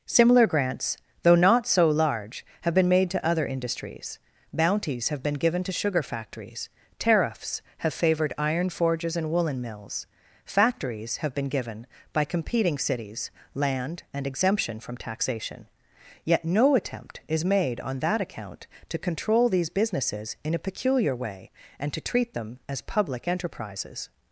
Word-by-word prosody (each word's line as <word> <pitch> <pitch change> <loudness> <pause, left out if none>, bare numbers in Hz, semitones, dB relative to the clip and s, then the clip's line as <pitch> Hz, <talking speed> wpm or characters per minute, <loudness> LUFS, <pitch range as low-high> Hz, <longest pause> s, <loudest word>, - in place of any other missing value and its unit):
Similar 240 0 +7
grants, 130 -7 0 0.3
though 170 0 +9
not 220 +8 +6
so 175 -8 +6
large, 140 -9 0 0.2
have 170 - 0
been 185 0 +5
made 185 0 +5
to 190 - -2
other 165 -2 +2
industries. 130 -2 -6 0.3
Bounties 160 - +1
have 145 -3 -5
been 150 0 0
given 165 +5 +1
to 185 - -4
sugar 180 -2 +1
factories; 115 -7 -8 0.3
tariffs - - +2 0.2
have 160 - -1
favored 160 -2 +1
iron 160 +5 +1
forges 165 -1 0
and 160 -2 -2
woolen 160 -7 0
mills; 105 -4 -7 0.4
factories 130 - +1
have 150 -4 -3
been 140 0 -2
given, 120 -4 -4 0.2
by 150 -1 +2
competing 175 +1 0
cities, 115 -5 -3 0.2
land 140 +3 -2
and 140 -1 -4
exemption 135 - +1
from 120 +1 -9
taxation; 115 -1 -4 0.6
yet 165 0 +2
no 230 - +5
attempt 215 - -5
is 160 +1 -1
made 185 -10 +1
on 130 0 -5
that 215 - +1
account 105 - -10 0.2
to - - -3
control 220 +8 +2
these 180 -6 +1
businesses 145 - -1
in 155 +2 -1
a 170 - -3
peculiar 210 - +1
way 105 -6 -8 0.3
and 145 +1 -4
to - - -3
treat 245 -1 -1
them 115 +3 -7
as 140 -2 -4
public 155 - -2
enterprises. 170 - -5
155 Hz, 155 wpm, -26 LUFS, 125-180 Hz, 0.6 s, though